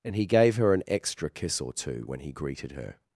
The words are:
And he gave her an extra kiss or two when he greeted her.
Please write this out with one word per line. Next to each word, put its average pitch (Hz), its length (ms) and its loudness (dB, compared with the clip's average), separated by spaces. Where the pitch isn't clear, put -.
And 98 120 -8
he 107 100 2
gave 113 320 6
her 107 160 6
an 95 140 2
extra - 420 -2
kiss - 320 -6
or 64 120 -6
two 58 320 -8
when 65 160 -8
he 71 100 -10
greeted 69 400 -8
her. 57 260 -12